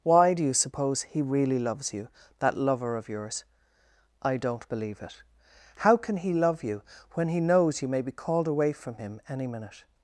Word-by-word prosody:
Why, 175 +2 +8
do 170 -2 -2
you 135 -3 +1
suppose 135 +1 +2
he 155 - -3
really 135 -2 +1
loves 120 +2 -3
you, 105 +1 -8 0.3
that 135 - +2
lover 125 -4 0
of 110 - -10
yours? 105 0 -7 0.8
I 130 -1 0
don't 120 -2 -5
believe 110 -4 -6
it. - - -14 0.5
How 220 +3 +7
can 220 -3 -4
he 185 0 -2
love 165 -2 +2
you 105 -3 -5 0.3
when 165 0 0
he 170 +1 0
knows 165 -4 +4
you 135 - -3
may 130 0 0
be 135 +1 -7
called 165 +5 -1
away 150 -1 +2
from 130 -5 -12
him 105 -1 -11
any 135 -2 -5
minute? 110 -4 -11
135 Hz, 195 wpm, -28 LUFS, 120-165 Hz, 0.8 s, Why